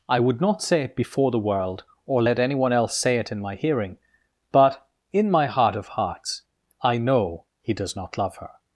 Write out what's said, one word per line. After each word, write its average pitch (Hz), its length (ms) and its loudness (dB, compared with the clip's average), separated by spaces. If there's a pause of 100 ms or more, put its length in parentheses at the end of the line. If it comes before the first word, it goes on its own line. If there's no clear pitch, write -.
I 123 100 2
would 123 220 2
not 202 220 0
say 165 180 2
it 131 140 -8
before 131 360 0
the 113 140 -2
world, 95 380 -2 (240)
or 127 160 0
let 117 180 2
anyone 131 320 0
else 117 260 0
say 123 220 0
it 107 120 -4
in 104 100 -6
my 101 140 -8
hearing, 113 420 -2 (540)
but, 135 340 6 (260)
in 208 180 2
my 156 180 4
heart 110 280 2
of 104 140 -8
hearts, - 540 -6 (400)
I 120 140 2
know 117 480 0 (180)
he 110 100 -4
does 101 240 -6
not 92 220 -10
love 95 180 -4
her." - 140 -16 (240)